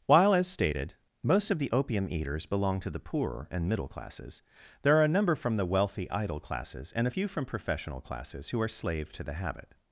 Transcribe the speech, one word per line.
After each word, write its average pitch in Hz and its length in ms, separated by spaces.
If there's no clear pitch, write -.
While, 190 280
as 180 140
stated, 73 480
most 185 280
of 165 80
the 156 120
opium 113 380
eaters 78 380
belong 98 320
to 95 100
the 80 100
poorer 76 520
and 85 180
middle 92 180
classes, - 540
there 147 160
are 156 60
a 151 40
number 175 280
from 113 220
the 98 80
wealthy 95 440
idle 90 300
classes 64 540
and 117 120
a 123 60
few 190 200
from 143 180
professional 78 560
classes - 480
who 117 120
are 110 60
slave 82 460
to - 100
the 71 100
habit. 82 400